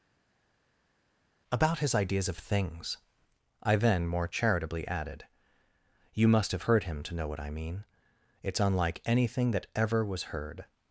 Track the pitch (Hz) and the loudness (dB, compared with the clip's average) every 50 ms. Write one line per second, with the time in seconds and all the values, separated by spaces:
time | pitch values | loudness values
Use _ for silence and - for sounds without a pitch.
0 | _ _ _ _ _ _ _ _ _ _ _ _ _ _ _ _ _ _ _ _ | _ _ _ _ _ _ _ _ _ _ _ _ _ _ _ _ _ _ _ _
1 | _ _ _ _ _ _ _ _ _ _ - 113 156 156 165 - 151 135 - 110 | _ _ _ _ _ _ _ _ _ _ 0 2 2 2 2 0 0 2 2 2
2 | 98 90 98 98 92 - 85 - - - 104 101 95 85 80 82 - - - - | 2 2 0 0 0 -2 -4 -6 -4 0 0 0 0 -2 -6 -8 -10 -10 -10 -10
3 | _ _ _ _ _ _ _ _ _ _ _ _ - 107 107 104 113 117 98 87 | _ _ _ _ _ _ _ _ _ _ _ _ 0 2 2 4 4 4 4 4
4 | 85 85 85 87 85 85 - - - 113 98 87 82 78 82 82 78 - 92 82 | 2 0 0 0 -2 -2 -2 0 2 2 2 2 0 -2 -4 -6 -4 -4 -4 -4
5 | 76 73 67 - - _ _ _ _ _ _ _ _ _ _ _ _ _ _ _ | -4 -6 -10 -12 -16 _ _ _ _ _ _ _ _ _ _ _ _ _ _ _
6 | _ _ _ 107 110 113 113 110 104 - - 87 - - 117 107 - 92 78 73 | _ _ _ 2 4 6 6 4 2 0 -4 -4 2 2 2 2 2 0 -6 -6
7 | 73 - 90 82 78 76 76 73 76 73 76 78 80 82 87 98 101 _ _ _ | -6 -6 -6 -4 -4 -4 -6 -6 -6 -6 -6 -6 -6 -6 -6 -8 -10 _ _ _
8 | _ _ _ _ _ _ _ _ - 101 - - 104 98 95 90 87 85 85 - | _ _ _ _ _ _ _ _ -6 -4 0 2 2 2 4 2 2 0 -2 -4
9 | - - 120 127 123 113 - 131 123 123 107 95 - _ _ 110 113 107 113 113 | -2 0 2 2 2 2 0 0 0 2 0 0 -2 _ _ -2 0 2 0 0
10 | 110 101 95 87 - - - 76 73 76 80 85 - _ _ _ _ _ | 0 -2 -4 -6 -6 -6 -6 -6 -6 -6 -10 -12 -14 _ _ _ _ _